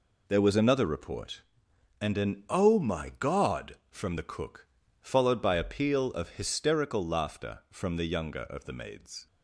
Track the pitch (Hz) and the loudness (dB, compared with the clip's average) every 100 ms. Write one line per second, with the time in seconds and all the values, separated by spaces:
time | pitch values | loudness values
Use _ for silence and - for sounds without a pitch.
0 | _ _ _ 101 101 101 113 135 92 71 | _ _ _ 4 6 6 4 4 2 -2
1 | - 60 - - _ _ _ _ _ _ | -6 -10 -10 -16 _ _ _ _ _ _
2 | 107 101 101 98 - 175 208 220 131 82 | -2 0 0 -2 -2 4 6 6 2 -2
3 | 71 - 135 190 147 76 - - _ - | -6 -4 0 2 2 0 -6 -20 _ -8
4 | 98 85 - - 76 - _ _ _ _ | -4 -4 -6 -10 -10 -12 _ _ _ _
5 | - 131 127 120 104 87 80 - 143 139 | 0 2 4 2 2 2 0 -4 0 0
6 | 131 - 85 - 98 - 147 160 143 107 | 0 -4 -8 -6 -6 -2 0 0 0 -2
7 | 85 82 73 - 58 53 _ - 95 85 | 0 -2 -2 -8 -14 -14 _ -6 -4 -2
8 | 85 85 80 65 58 - - 62 53 52 | 0 -2 -4 -8 -8 -10 -10 -12 -12 -16
9 | - - - _ | -16 -18 -18 _